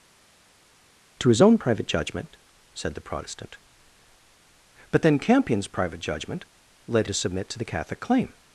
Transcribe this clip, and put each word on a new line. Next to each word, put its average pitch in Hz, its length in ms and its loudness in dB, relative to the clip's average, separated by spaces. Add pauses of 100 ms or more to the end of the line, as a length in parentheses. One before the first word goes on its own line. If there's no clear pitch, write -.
(1200)
To 127 100 4
his 113 120 6
own 220 160 8
private 117 320 -2
judgment, - 480 -6 (380)
said 80 200 -8
the - 60 -12
Protestant. - 560 -12 (1400)
But 151 100 2
then 151 160 4
Campion's 220 500 2
private 92 320 -4
judgment 80 440 -8 (440)
led 110 200 0
to 101 60 -6
submit 92 380 -4
to - 80 -10
the 113 60 -6
Catholic - 360 -8
claim! - 340 -2 (200)